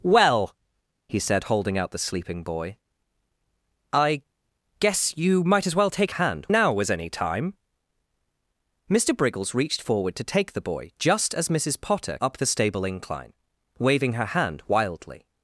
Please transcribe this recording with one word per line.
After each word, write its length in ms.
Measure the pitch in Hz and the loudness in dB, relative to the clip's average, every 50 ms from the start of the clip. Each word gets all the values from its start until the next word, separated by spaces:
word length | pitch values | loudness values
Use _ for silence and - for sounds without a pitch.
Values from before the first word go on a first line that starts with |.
"Well," 540 | - 180 196 233 208 160 127 110 98 - _ _ _ _ _ _ _ _ _ _ _ | 4 6 6 6 6 6 4 2 0 -2 _ _ _ _ _ _ _ _ _ _ _
he 120 | _ - 101 | _ -2 -2
said, 260 | - - 104 98 - | 0 2 0 0 2
holding 340 | - 117 104 95 101 95 | 0 0 0 0 0 -2
out 140 | 98 92 - | -2 -4 -4
the 60 | - | -6
sleeping 440 | 87 - - - 90 85 - 85 87 | -8 -6 -4 -4 -6 -6 -6 -8 -8
boy, 360 | 80 85 82 82 82 90 107 _ _ _ _ _ _ _ _ _ _ _ _ _ _ _ _ _ _ _ _ _ _ _ | -6 -6 -6 -6 -6 -8 -10 _ _ _ _ _ _ _ _ _ _ _ _ _ _ _ _ _ _ _ _ _ _ _
"I 300 | - 139 151 151 156 139 _ _ _ _ _ _ _ _ _ _ _ _ | 0 2 2 2 0 -4 _ _ _ _ _ _ _ _ _ _ _ _
guess 340 | - 208 190 - - - - | 0 2 2 0 -4 -4 -2
you 260 | 156 165 185 190 185 170 | 0 2 4 4 4 4
might 220 | 175 202 202 190 | 4 4 4 2
as 100 | 190 160 | 2 2
well 140 | 185 208 190 | 2 2 2
take 220 | - - 208 - | 2 0 0 0
hand 360 | - - 185 143 90 76 - - | 0 0 0 0 0 -4 -2 0
now 260 | 202 226 220 170 110 98 | 2 2 4 2 2 0
as 120 | 104 90 | 0 0
any 200 | 101 82 82 82 | 0 -2 -4 -8
time." 440 | - - 98 82 82 101 147 185 - _ _ _ _ _ _ _ _ _ _ _ _ _ _ _ _ _ _ _ _ _ _ _ _ _ _ - | -6 -4 -4 -2 -2 -2 -4 -6 -8 _ _ _ _ _ _ _ _ _ _ _ _ _ _ _ _ _ _ _ _ _ _ _ _ _ _ 0
Mister 240 | 185 233 - - | 0 2 2 2
Briggles 420 | 277 - 147 120 - 98 98 - - | 2 2 2 0 0 -2 -6 -2 0
reached 280 | 123 143 160 - - | -2 0 0 -4 -6
forward 320 | - - 113 104 92 92 - | -2 0 0 2 0 -2 -4
to 100 | - 120 | -6 -8
take 280 | - - 196 196 - | -2 0 -2 -2 -2
the 80 | - 104 | -6 -8
boy 320 | - 95 85 67 62 82 _ _ | -6 -4 -6 -6 -8 -12 _ _
just 360 | - 156 196 214 - - - | 2 2 2 2 0 -2 -2
as 160 | 160 165 - | -4 -2 0
Missus 260 | 165 156 - 156 139 | -2 -2 0 -2 -4
Potter 420 | - - - 208 190 - - 73 - | -6 -2 -4 -4 -2 -2 -8 -4 -2
up 180 | 113 135 - | -4 -4 -2
the 80 | - 135 | -2 -2
stable 380 | - - - 110 107 98 98 95 | -2 0 0 0 0 0 -2 -4
incline, 500 | 95 92 90 - - 80 69 62 57 _ _ _ _ _ _ _ _ _ _ | -4 -6 -6 -8 -8 -10 -10 -10 -16 _ _ _ _ _ _ _ _ _ _
waving 340 | 120 131 139 139 139 123 113 | 2 2 2 2 2 -2 -2
her 120 | 117 110 | -2 -4
hand 360 | 101 - 175 156 95 78 69 - | -2 -2 -2 -2 -2 -4 -8 -4
wildly. 580 | - 101 107 110 95 85 - - - 64 - _ _ _ _ | 0 2 2 2 0 -4 -8 -12 -18 -18 -18 _ _ _ _